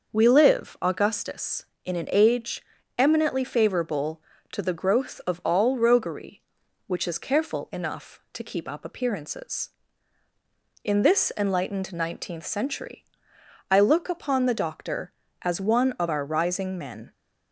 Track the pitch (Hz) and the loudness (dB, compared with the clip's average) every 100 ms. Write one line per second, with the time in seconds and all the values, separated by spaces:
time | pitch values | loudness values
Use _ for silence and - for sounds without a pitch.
0 | _ 214 226 262 294 - - - 180 180 | _ 2 6 8 6 4 -4 -4 -2 0
1 | 208 - - - - - - _ - 175 | 0 0 -8 -10 -10 -10 -12 _ -6 -6
2 | - 202 214 240 - - _ _ _ - | 0 4 4 4 -4 -12 _ _ _ 0
3 | 285 311 311 262 262 240 214 180 160 147 | 2 4 2 -2 -2 2 2 2 -2 -2
4 | 151 160 _ _ _ - 180 170 190 220 | -2 -6 _ _ _ -4 -4 -2 2 2
5 | 262 - - 170 170 180 233 262 233 247 | 0 -6 -4 -2 0 2 2 2 4 4
6 | 185 143 - - _ _ _ _ _ 175 | 2 -8 -12 -18 _ _ _ _ _ -4
7 | - - - 285 311 147 - 180 165 101 | -2 -6 0 0 0 -6 -6 -6 -6 -6
8 | - - _ - 220 160 160 147 170 - | -12 -20 _ -12 -6 -6 -6 -10 -12 -4
9 | 247 185 143 - - - - _ _ _ | -4 -2 -6 -12 -10 -10 -10 _ _ _
10 | _ _ _ _ _ _ _ _ - 202 | _ _ _ _ _ _ _ _ 0 4
11 | 240 403 - - 202 185 190 196 - 170 | 4 2 -2 -2 0 0 -2 -4 -6 -4
12 | 165 170 - 165 - 202 269 - - - | -6 -6 -10 -8 -6 -4 -4 -6 -10 -14
13 | _ _ _ _ - - _ 196 208 330 | _ _ _ _ -20 -20 _ 4 6 4
14 | 330 339 - 262 254 220 165 - - 123 | 2 -6 -2 0 0 0 -4 -6 -6 -6
15 | - _ _ _ 180 175 196 233 262 - | -6 _ _ _ -4 -2 2 2 2 0
16 | - 151 143 156 175 175 185 185 139 110 | -2 -2 -2 0 0 -2 -6 -6 -8 -12
17 | 139 _ _ _ _ | -16 _ _ _ _